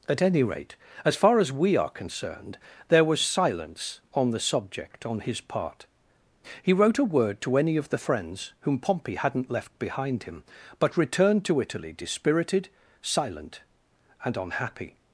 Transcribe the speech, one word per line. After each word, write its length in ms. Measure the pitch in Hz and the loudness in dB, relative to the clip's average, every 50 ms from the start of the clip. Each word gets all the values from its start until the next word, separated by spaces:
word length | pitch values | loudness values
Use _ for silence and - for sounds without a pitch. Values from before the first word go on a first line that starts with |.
| _ | _
At 140 | - 143 123 | -2 0 2
any 220 | 175 190 180 151 127 | 2 2 4 4 2
rate 320 | 104 78 73 73 _ - _ - - - - - | 2 0 -6 -8 _ -18 _ -20 -20 -20 -2 0
as 100 | 160 143 | 0 2
far 240 | - - 208 240 226 | 6 6 6 6 6
as 120 | 185 131 | 2 2
we 260 | 135 135 170 202 180 | 0 0 2 2 4
are 120 | 117 80 - | 2 2 0
concerned 680 | _ - - 85 - - - 85 80 87 98 101 - - - - - - - | _ -10 -10 -10 -8 -8 -8 -8 -10 -12 -14 -16 -16 -16 -18 -20 -20 -20 2
there 180 | _ 165 165 160 | _ 6 6 6
was 160 | 156 156 151 | 6 2 0
silence 800 | - - - 196 185 147 98 85 78 76 80 - - - - - _ _ - | 0 0 2 2 2 2 0 -2 -8 -10 -12 -12 -12 -12 -12 -16 _ _ -2
on 180 | 143 131 123 | 0 0 2
the 80 | 113 110 | 0 -2
subject 680 | - - - 127 101 95 - - - - - - - | -2 -2 -2 -2 -4 -4 -12 -12 -12 -14 -16 -14 -8
on 140 | 117 117 | -6 -6
his 240 | 104 - 127 113 - | -4 -4 -6 -8 -8
part. 460 | _ - - 110 85 80 - _ - _ _ _ _ _ _ _ _ _ _ _ _ - - - | _ -8 -6 -6 -6 -6 -10 _ -20 _ _ _ _ _ _ _ _ _ _ _ _ -20 -20 -4
He 100 | _ 185 | _ 2
wrote 260 | 185 180 208 220 220 - | 4 6 6 4 4 2
a 60 | 285 | 0
word 360 | 214 156 135 113 104 101 - | 2 4 4 2 2 0 -4
to 140 | - 131 123 | -2 2 2
any 200 | 139 151 165 160 | 2 2 2 0
of 120 | 156 147 - | -2 -2 -2
the 100 | - | -6
friends 560 | 139 - - 139 107 87 82 92 95 - - _ _ | -4 0 0 0 0 -2 -8 -10 -12 -12 -14 _ _
whom 180 | - 147 143 127 | -2 -2 -2 0
Pompey 360 | - - 196 165 _ - 98 | 0 -2 -2 -2 _ -8 -6
hadn't 360 | - - 143 - 131 127 - | -2 -2 -2 -2 -2 -4 -2
left 260 | 120 110 - - _ _ | -4 -6 -6 -8 _ _
behind 460 | 117 95 - - 135 139 131 110 - | -8 -6 -6 -6 -4 -4 -4 -6 -6
him, 200 | 117 87 80 - _ - - - - - _ | -10 -14 -14 -16 _ -20 -20 -20 -20 -2 _
but 180 | 160 143 - | 0 0 2
returned 480 | 175 160 - - - 185 202 214 208 190 | 0 0 0 2 4 4 4 4 2 2
to 160 | - 170 135 | 2 0 0
Italy 320 | 113 - - 101 80 80 - | 0 -2 -6 -10 -10 -12 -12
dispirited, 760 | - 87 - - - - 151 151 165 165 - - 196 185 - _ _ _ _ _ _ | -12 -10 -10 -10 -2 0 2 2 2 0 0 -2 -2 -2 -4 _ _ _ _ _ _
silent, 600 | - - - - 147 117 85 76 76 76 - - - _ _ _ _ _ _ _ _ _ _ _ - | -8 -2 -2 -2 -2 -2 -8 -12 -14 -16 -18 -20 -20 _ _ _ _ _ _ _ _ _ _ _ -6
and 120 | 127 107 | -6 -4
unhappy. 600 | 107 92 87 - - 127 113 - - 123 - _ _ _ _ | -4 -6 -6 -6 -6 -6 -8 -8 -12 -14 -14 _ _ _ _